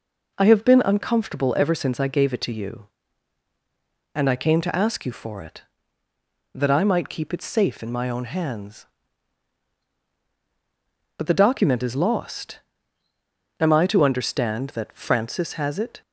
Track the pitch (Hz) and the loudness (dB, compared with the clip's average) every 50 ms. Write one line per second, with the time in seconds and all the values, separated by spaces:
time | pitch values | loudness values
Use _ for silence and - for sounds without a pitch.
0 | _ _ _ _ _ _ _ - 196 208 226 214 - 247 254 254 - - 202 202 | _ _ _ _ _ _ _ 4 6 6 6 6 8 6 6 6 6 4 0 0
1 | - - 233 233 214 - - 135 139 127 - - 143 147 165 - - 131 123 - | 0 0 0 0 0 -2 -4 -2 0 0 2 2 2 0 0 0 0 -2 -2 0
2 | 139 139 - 143 139 135 127 - - - 113 110 101 95 - 101 107 _ _ _ | -4 -2 2 2 2 2 0 -4 -6 -6 -6 -6 -6 -8 -8 -12 -16 _ _ _
3 | _ _ _ _ _ _ _ _ _ _ _ _ _ _ _ _ _ _ _ _ | _ _ _ _ _ _ _ _ _ _ _ _ _ _ _ _ _ _ _ _
4 | _ _ _ 151 143 135 127 127 - 160 160 165 - 165 - 180 202 226 - - | _ _ _ 0 0 0 0 0 2 2 2 2 0 -2 -2 0 -2 -2 -2 -4
5 | - 131 113 - - 117 107 98 80 80 _ - _ _ _ _ _ _ _ _ | -8 -8 -8 -8 -10 -10 -10 -8 -12 -12 _ -20 _ _ _ _ _ _ _ _
6 | _ _ _ _ _ _ _ _ _ _ _ 131 139 135 139 156 190 208 185 175 | _ _ _ _ _ _ _ _ _ _ _ -2 0 2 2 2 2 2 2 0
7 | 160 - - - 156 - - 151 - - - 220 208 143 - - 113 117 120 120 | -2 -4 -6 -8 -6 -6 -6 -8 -8 -4 0 0 0 0 0 -6 -8 -6 -4 -4
8 | 123 123 120 123 123 113 131 185 175 147 120 104 101 104 107 - - _ _ _ | -4 -4 -4 -6 -6 -6 -6 -4 -4 -4 -6 -8 -10 -14 -16 -20 -20 _ _ _
9 | _ _ _ _ _ _ _ _ _ _ _ _ _ _ _ _ _ _ _ _ | _ _ _ _ _ _ _ _ _ _ _ _ _ _ _ _ _ _ _ _
10 | _ _ _ _ _ _ _ _ _ _ _ _ _ _ _ _ _ _ _ _ | _ _ _ _ _ _ _ _ _ _ _ _ _ _ _ _ _ _ _ _
11 | _ _ _ - 156 - 160 170 196 233 269 - 180 151 127 113 127 123 117 135 | _ _ _ -8 -2 0 4 4 4 4 4 2 2 2 2 0 -2 -4 -2 0
12 | 165 214 240 185 - - - - - - - - _ _ _ _ _ _ _ _ | 0 0 0 -2 -6 -10 -14 -16 -16 -16 -18 -20 _ _ _ _ _ _ _ _
13 | _ _ _ _ _ _ _ _ _ _ _ _ 160 156 156 156 175 185 - 185 | _ _ _ _ _ _ _ _ _ _ _ _ 2 2 4 2 2 2 2 2
14 | 147 135 127 127 120 - - - 123 110 107 113 135 139 - 117 107 - _ - | 2 2 2 -2 -6 -4 -4 -2 -2 -2 -2 -4 -6 -6 -6 -8 -8 -8 _ -20
15 | - - 131 117 113 117 - - 170 - - - 147 143 147 185 226 - - - | -4 -2 -2 -2 -2 -4 -6 -6 -6 -6 -6 -4 -4 -4 -4 -4 -8 -8 -10 -20
16 | _ _ | _ _